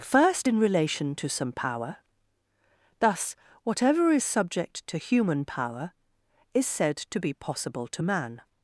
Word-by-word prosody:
First 295 +1 +5
in 230 -4 +4
relation 155 -8 +2
to 150 0 -5
some 125 -1 -2
power, 120 -3 -5 1.0
thus - - +2 0.3
whatever 280 +9 +4
is 285 -5 +5
subject 175 -4 -1
to 165 - -5
human 170 - +1
power 130 +6 -6 0.6
is 255 +1 +2
said 150 -1 0
to 215 - -5
be 165 -7 -2
possible 130 -5 -6
to 165 - -6
man. 160 -11 -2
170 Hz, 140 wpm, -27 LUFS, 140-230 Hz, 1.0 s, First